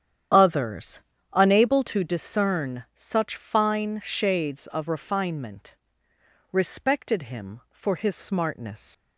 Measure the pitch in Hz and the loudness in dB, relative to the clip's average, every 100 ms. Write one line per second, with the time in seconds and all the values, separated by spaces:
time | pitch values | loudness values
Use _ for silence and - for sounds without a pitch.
0 | _ _ _ 190 190 156 117 95 - - | _ _ _ 6 6 4 -4 -6 -10 -12
1 | _ _ _ 180 196 202 233 277 254 208 | _ _ _ 4 6 6 6 4 2 -2
2 | 175 170 - 214 196 180 135 123 - _ | -2 -2 -2 -2 0 0 -4 -6 -12 _
3 | - 220 214 - - 214 214 214 214 214 | -2 -2 0 -8 0 2 2 0 -4 -6
4 | - - 202 185 151 135 - 156 151 160 | -6 -2 0 0 -2 -6 -8 -6 -4 -6
5 | - 196 185 160 117 98 - _ _ _ | -2 -2 -2 -6 -10 -14 -20 _ _ _
6 | _ _ _ _ _ 185 180 - - 285 | _ _ _ _ _ 0 0 0 0 0
7 | - 202 120 120 98 113 _ _ - 180 | 0 -4 -4 -10 -10 -14 _ _ -4 -2
8 | 214 - - 185 160 - 113 107 - - | -2 -4 -4 -2 -2 -4 -10 -10 -14 -16
9 | _ | _